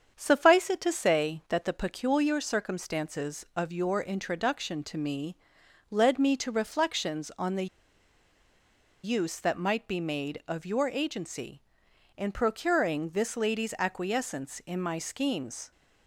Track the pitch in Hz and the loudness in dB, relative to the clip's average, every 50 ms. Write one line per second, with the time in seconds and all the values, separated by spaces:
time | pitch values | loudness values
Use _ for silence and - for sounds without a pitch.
0 | _ _ _ - - - 285 269 - 330 339 370 - - 370 - - 349 330 - | _ _ _ -12 4 4 4 8 10 10 10 10 6 0 -4 0 0 -2 -2 2
1 | - 196 165 156 151 156 160 160 _ _ 170 170 - - 180 - - 180 - - | 4 4 6 6 4 0 -2 -8 _ _ -2 -2 0 -2 -4 -2 -4 -6 -4 -2
2 | - 254 277 294 294 294 302 294 - - - 208 - - 190 175 - - 165 156 | 0 2 2 4 4 2 0 -2 -2 -2 -2 -2 -2 -2 -6 -6 -6 -4 -4 -4
3 | 156 156 - 156 147 147 147 - - - _ 175 175 165 175 175 180 180 196 208 | -4 -4 -4 -6 -6 -6 -6 -10 -16 -8 _ -4 -4 -4 -2 -2 0 0 0 0
4 | - - 196 190 - - 175 170 220 240 285 - - - 175 151 147 - - 160 | -2 -2 -4 -6 -4 -4 -4 0 0 -2 -2 -2 -6 -6 -6 -6 -6 -6 -6 -4
5 | 147 147 143 139 143 165 180 _ _ _ _ _ - - - - _ _ 208 208 | -4 -4 -4 -4 -6 -8 -10 _ _ _ _ _ -20 -20 -20 -20 _ _ 2 4
6 | 220 262 269 277 277 277 277 262 - 254 220 220 214 - - 302 330 320 - - | 6 6 6 6 4 4 4 2 -2 -2 -2 -2 -2 0 2 0 0 2 0 -4
7 | - 170 156 156 151 - - - 180 185 190 190 190 185 _ _ _ _ _ _ | -4 -2 -4 -4 -8 -8 -6 -4 -2 -2 0 -2 -4 -4 _ _ _ _ _ _
8 | _ _ _ _ _ _ _ _ _ _ _ _ _ _ _ _ _ _ _ _ | _ _ _ _ _ _ _ _ _ _ _ _ _ _ _ _ _ _ _ _
9 | - 202 240 220 170 165 - - - 175 - - 175 196 214 226 - - 190 175 | -4 0 0 2 2 0 -4 0 0 0 0 2 0 0 0 0 -2 -4 -4 -2
10 | 165 160 147 143 139 143 147 - _ - 160 165 - 180 202 247 285 262 - 262 | -2 -2 -2 -2 -2 -4 -6 -8 _ -6 -6 -6 -4 -2 0 0 0 0 0 -2
11 | 302 302 - 220 165 - - - 120 - 143 139 _ _ _ _ _ _ _ _ | -4 -2 -4 -6 -8 -8 -8 -10 -10 -10 -12 -18 _ _ _ _ _ _ _ _
12 | _ _ _ - 196 202 196 - 233 220 220 - - 339 349 320 233 170 156 147 | _ _ _ -4 -4 -4 0 0 0 0 0 0 0 2 4 4 4 2 2 0
13 | 160 165 160 196 226 220 - 240 220 214 220 220 226 220 - - 185 185 - - | -2 -2 0 -2 -2 0 0 0 0 0 0 0 -2 -4 -2 -2 -2 -2 -2 -4
14 | 180 185 214 262 254 - - 135 135 - - - - - 180 185 180 175 165 165 | -4 0 0 -2 -2 -2 -6 -8 -8 -8 -12 -16 -10 -6 -4 -2 -2 -2 -4 -4
15 | - - - - 269 285 240 156 131 113 - - - - _ _ _ _ _ _ | -6 -8 -4 -2 -2 0 0 -2 -4 -6 -10 -12 -14 -16 _ _ _ _ _ _
16 | _ | _